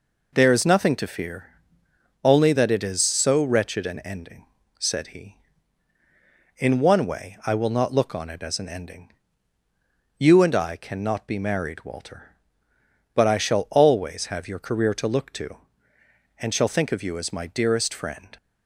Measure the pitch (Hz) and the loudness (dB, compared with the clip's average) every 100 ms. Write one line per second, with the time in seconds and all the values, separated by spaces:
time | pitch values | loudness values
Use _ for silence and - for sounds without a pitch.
0 | _ _ _ 131 131 120 170 190 175 123 | _ _ _ 4 4 4 4 2 2 -2
1 | 104 - 87 87 - _ _ _ _ _ | -6 -8 -10 -10 -18 _ _ _ _ _
2 | _ _ 131 143 156 135 117 110 101 92 | _ _ 4 6 6 4 2 0 -2 -2
3 | - - 139 143 143 117 104 - 90 87 | -2 0 0 0 2 0 0 -6 -6 -10
4 | 90 95 - - _ _ _ _ - 82 | -12 -14 -14 -20 _ _ _ _ -6 -6
5 | 82 90 98 _ _ _ _ _ _ _ | -8 -16 -20 _ _ _ _ _ _ _
6 | _ _ _ _ _ _ 131 127 151 196 | _ _ _ _ _ _ 0 2 4 4
7 | 107 78 95 - - 110 113 120 123 131 | 2 -6 -10 -8 -2 0 0 0 0 0
8 | 131 85 80 82 82 - 90 90 85 87 | -2 -6 -10 -10 -8 -8 -8 -12 -14 -18
9 | 87 _ _ _ _ _ _ _ _ _ | -20 _ _ _ _ _ _ _ _ _
10 | _ _ 143 180 180 117 82 85 - 95 | _ _ 6 8 6 0 -2 -8 -10 -6
11 | 104 104 - 104 101 98 80 80 - - | -4 -6 -4 -4 -2 -2 -4 -10 -14 -16
12 | - - - _ _ _ _ _ _ _ | -16 -20 -20 _ _ _ _ _ _ _
13 | _ - 110 107 - 104 - 143 151 117 | _ 2 4 2 0 -2 2 4 6 4
14 | 80 82 - 90 82 95 - 113 113 101 | -4 -8 -8 -8 -8 -12 -6 0 0 0
15 | 110 131 - - 71 - _ _ _ _ | -2 -4 -6 -12 -12 -14 _ _ _ _
16 | _ _ _ _ 113 - 117 - 156 101 | _ _ _ _ -6 0 0 0 -2 -4
17 | 95 85 85 92 85 - 113 113 - - | -6 -8 -8 -8 -8 -2 0 0 -2 -6
18 | 82 - - - _ _ | -10 -12 -18 -20 _ _